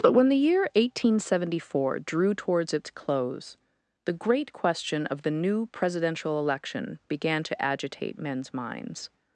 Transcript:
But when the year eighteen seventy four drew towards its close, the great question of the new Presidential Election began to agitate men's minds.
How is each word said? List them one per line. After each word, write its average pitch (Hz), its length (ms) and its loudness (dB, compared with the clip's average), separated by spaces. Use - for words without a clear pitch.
But - 120 8
when 254 160 8
the 277 140 4
year 359 300 4
eighteen 226 460 2
seventy 175 500 -2
four 135 300 0
drew 180 340 0
towards 170 400 -2
its 151 160 -4
close, - 640 -4
the 180 80 0
great 240 380 0
question 156 540 -2
of 147 160 -4
the 156 80 0
new 196 380 0
Presidential 165 720 -2
Election 147 580 -4
began 156 360 0
to - 180 -4
agitate - 560 -4
men's 131 340 -6
minds. - 600 -8